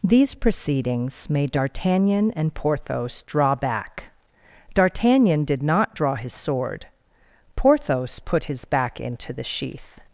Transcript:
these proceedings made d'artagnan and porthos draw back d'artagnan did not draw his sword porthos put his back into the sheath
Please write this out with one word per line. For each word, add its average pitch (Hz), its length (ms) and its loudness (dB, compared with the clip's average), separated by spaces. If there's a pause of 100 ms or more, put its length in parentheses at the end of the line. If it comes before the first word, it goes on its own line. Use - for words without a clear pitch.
these 247 300 4
proceedings 127 960 -2
made 143 220 0
d'artagnan 190 800 0
and 160 220 -2
porthos 127 720 -4
draw 143 300 2
back 120 520 -4 (680)
d'artagnan 190 720 4
did 135 160 -2
not 160 340 0
draw 139 220 -2
his 120 180 -8
sword 123 520 -6 (720)
porthos 151 640 2
put - 260 -2
his 135 180 -8
back 127 380 -2
into 123 320 -8
the 127 100 -8
sheath - 560 -8 (140)